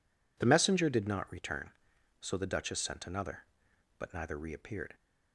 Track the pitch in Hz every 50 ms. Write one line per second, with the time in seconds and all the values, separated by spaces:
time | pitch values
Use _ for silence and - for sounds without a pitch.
0 | _ _ _ _ _ _ _ _ 113 117 143 170 - - 196 180 170 151 123 113
1 | 98 104 101 95 - - 92 85 - - 76 69 - - _ _ _ _ _ _
2 | _ _ _ _ - - - 90 98 95 95 80 - - - - - - 78 -
3 | - 85 90 98 98 82 - - - _ _ _ _ _ _ _ _ _ _ _
4 | - - - 85 82 80 80 73 78 80 78 - - - 107 92 - - - _
5 | _ _ _ _ _ _